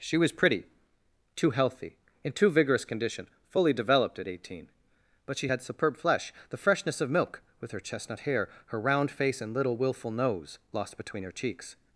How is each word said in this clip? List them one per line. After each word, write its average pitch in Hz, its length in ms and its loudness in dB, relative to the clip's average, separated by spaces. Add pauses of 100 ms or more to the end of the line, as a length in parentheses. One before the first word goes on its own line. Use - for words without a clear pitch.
She - 140 -2
was 170 140 4
pretty, 131 340 2 (680)
too 160 160 4
healthy, 120 480 0 (240)
in 143 100 -4
too 208 160 4
vigorous 143 360 4
condition, 110 420 -6 (200)
fully 175 240 4
developed 120 460 2
at 95 100 -8
eighteen; 90 440 -12 (560)
but 139 100 -6
she 143 120 -4
had 127 140 -2
superb 147 360 -2
flesh, - 360 0 (180)
the 135 60 -8
freshness - 440 0
of 131 100 -2
milk, 156 320 0 (160)
with - 140 -10
her 107 80 -8
chestnut - 400 -10
hair, 120 280 -2 (200)
her 113 120 -6
round 139 300 2
face, 135 320 -2
and 110 140 -8
little 127 200 0
willful 123 360 -2
nose 110 480 -4 (120)
lost 101 280 -6
between - 240 -10
her 92 80 -10
cheeks. - 460 -8 (180)